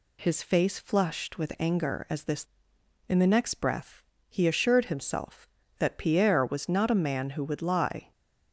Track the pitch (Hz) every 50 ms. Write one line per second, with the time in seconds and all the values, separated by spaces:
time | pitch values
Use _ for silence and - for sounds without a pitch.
0 | _ _ _ _ - 180 160 - - - 190 175 175 196 - - - - - 202
1 | 185 160 - - - - - - 160 - - - 170 165 175 175 175 156 104 -
2 | - _ 156 147 - - 151 - - _ _ _ _ _ _ _ _ _ _ _
3 | _ - 180 180 185 185 202 233 247 - - _ - 131 - - - - - -
4 | _ _ _ _ _ _ - - 175 165 160 - - 240 247 254 233 - 165 139
5 | - - - - - - - - - _ _ _ _ _ _ _ 160 - - -
6 | - 165 156 175 208 220 180 139 131 120 143 143 - - 175 190 214 226 233 196
7 | 165 143 135 131 131 139 135 156 139 156 147 - 165 170 185 180 147 - - -
8 | - _ _ _ _ _ _ _ _ _